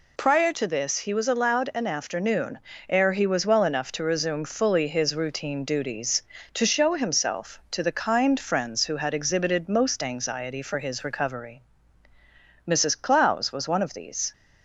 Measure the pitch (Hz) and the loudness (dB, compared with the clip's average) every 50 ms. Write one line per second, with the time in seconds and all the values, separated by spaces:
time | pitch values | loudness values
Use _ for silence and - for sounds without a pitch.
0 | _ _ _ - - 262 285 320 339 339 330 - 220 180 160 139 139 139 - - | _ _ _ 2 4 6 6 6 4 2 2 0 -2 0 0 0 0 -2 -4 -4
1 | - 208 202 220 220 254 254 240 240 240 233 247 262 - - 233 240 208 156 147 | -4 -2 -2 0 0 0 0 2 2 2 2 2 0 -2 -4 -4 -2 -2 -4 -4
2 | - - - 175 190 226 220 175 131 120 110 - _ - - - - - - 185 | -6 -6 -4 -2 0 2 2 0 0 -4 -8 -14 _ -18 -20 -18 -4 0 2 4
3 | 190 190 185 202 202 190 185 175 175 202 220 220 196 165 139 131 131 - - - | 4 4 4 2 2 2 2 0 4 4 4 4 4 2 2 -2 -4 -4 -6 -4
4 | 160 160 165 156 156 160 151 151 156 - - - 220 214 190 170 151 147 160 165 | 0 0 0 0 0 -2 -2 -2 -4 -8 -2 0 2 4 4 2 2 2 2 2
5 | 156 143 147 156 160 156 - - - 147 143 139 135 139 151 147 135 131 113 107 | 0 2 0 -2 -4 -4 -4 -6 -6 -4 -4 -4 -2 -2 -2 -2 -2 -4 -6 -6
6 | 120 - - - - _ - - - - _ - 233 220 - - 294 320 349 311 | -4 -2 -4 -4 -4 _ -20 -20 -20 -12 _ 0 0 2 4 4 4 2 2 0
7 | 254 180 147 - - 113 - 92 - - - - _ _ - - 165 170 - - | -2 0 0 0 0 -2 -4 -4 -8 -12 -18 -20 _ _ -6 -2 -2 -2 -2 -2
8 | - 220 226 240 254 277 277 254 - - 170 139 120 117 110 - - - 156 139 | -2 0 2 4 4 4 2 0 0 0 0 0 0 -2 -2 -2 -2 -2 -2 -2
9 | 151 147 151 151 147 - 180 185 175 175 180 175 165 185 202 226 262 262 - - | -2 -2 -2 -2 -2 0 0 0 2 2 0 0 0 0 2 2 2 2 0 -4
10 | 147 127 123 123 120 127 117 127 127 127 131 135 139 - - 139 139 135 127 - | -4 -4 -4 -6 -6 -6 -6 -6 -8 -8 -8 -8 -6 -4 -6 -4 -4 -4 -6 -6
11 | - 143 - - 147 131 127 120 120 117 117 131 _ _ _ _ _ _ _ _ | -6 -8 -2 -2 -2 -2 -2 -6 -10 -12 -16 -20 _ _ _ _ _ _ _ _
12 | _ _ - - - - _ - - _ _ _ _ - 170 151 - 151 - _ | _ _ -20 -20 -20 -20 _ -20 -20 _ _ _ _ 0 2 2 4 2 0 _
13 | - - 262 311 277 165 92 78 - - - 139 - 156 165 190 196 - - - | 2 4 6 6 6 6 4 0 -4 -6 -6 -6 -2 0 0 0 0 -2 -4 -12
14 | 82 - - - - - - _ _ _ _ _ | -14 -10 -6 -4 -6 -6 -6 _ _ _ _ _